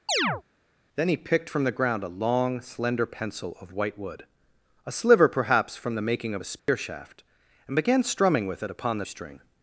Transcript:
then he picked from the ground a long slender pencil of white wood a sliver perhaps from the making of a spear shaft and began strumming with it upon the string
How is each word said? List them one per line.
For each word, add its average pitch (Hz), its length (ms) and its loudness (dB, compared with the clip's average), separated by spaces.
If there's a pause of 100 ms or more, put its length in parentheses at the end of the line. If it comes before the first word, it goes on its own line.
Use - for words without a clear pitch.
(960)
then 165 140 2
he 156 80 2
picked - 320 0
from 147 140 0
the 131 80 2
ground 113 320 -2
a 90 60 -6
long 120 520 0
slender 120 440 -2
pencil 101 560 -8
of 90 120 -16
white 104 240 -4
wood 95 280 -10 (600)
a 139 60 -8
sliver 208 380 8
perhaps 120 460 2
from 117 200 -6
the 107 60 -2
making 110 340 -2
of 95 80 -6
a - 40 -10
spear - 320 -2
shaft - 460 -12 (440)
and 135 80 -6
began 240 280 4
strumming 156 440 2
with 92 160 -6
it 98 80 -6
upon 110 280 -4
the 98 60 -4
string 71 360 -14 (220)